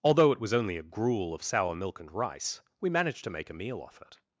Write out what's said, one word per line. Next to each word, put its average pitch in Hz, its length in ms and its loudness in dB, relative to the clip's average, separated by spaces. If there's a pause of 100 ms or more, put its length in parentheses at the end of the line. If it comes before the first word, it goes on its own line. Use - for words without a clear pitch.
Although 151 280 8
it 120 80 0
was 107 140 0
only 107 240 0
a 80 60 -8
gruel 101 500 0
of 80 100 -8
sour 95 320 0
milk 92 240 -6
and 78 120 -14
rice, 92 500 -6 (180)
we 190 100 -2
managed 170 340 -2
to - 60 -6
make 80 200 -8
a - 40 -12
meal 98 260 -8
off - 220 -16
it. - 160 -20 (240)